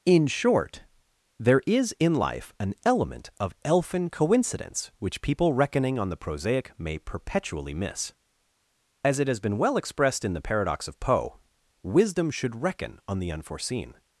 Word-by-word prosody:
In 175 -3 +8
short, 135 - +2 0.6
there 125 +3 +6
is 235 +4 +3
in 165 0 +5
life 70 - -2
an 100 -1 -3
element 245 +2 +1
of - - -3
elfin 175 +2 +2
coincidence 230 +11 +1
which - - -5
people 155 +3 +2
reckoning 135 -1 +2
on 100 - -2
the 85 - -6
prosaic 105 - -2
may 80 -1 -5
perpetually 70 -1 -5
miss. 95 +4 -4 0.9
As 140 0 +4
it 145 - +2
has 130 -4 0
been 105 0 -2
well - - +3
expressed 135 -5 +1
in 100 - -1
the 80 - -5
paradox - - -1
of - - -14
Poe, - - +1 0.5
wisdom 170 - +3
should 120 -4 -4
reckon 185 0 -3
on 100 -1 -3
the 90 -2 -4
unforeseen. 80 -1 -6
130 Hz, 155 wpm, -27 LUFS, -, 0.9 s, In